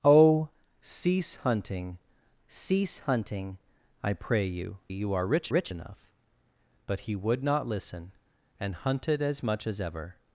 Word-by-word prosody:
'Oh, 155 +1 +9 0.3
cease 180 0 +4
hunting 95 -7 -3 0.5
cease 190 0 +1
hunting, 100 -7 -3 0.4
I 100 - +1
pray 100 +2 0
you!' 95 +2 -6
you 100 +1 -4
are 90 -1 0
rich 160 - +1
rich 170 - +1
enough'; 85 -2 -12 0.8
but 100 -1 -3
he 110 -3 -5
would 115 +6 -1
not 145 +1 +1
listen, 95 -4 -5 0.5
and 100 -2 -5
hunted 135 +3 -1
as 145 -1 -1
much 110 -1 -2
as 105 -2 -3
ever. 85 -1 -7
105 Hz, 140 wpm, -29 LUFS, 95-145 Hz, 0.8 s, Oh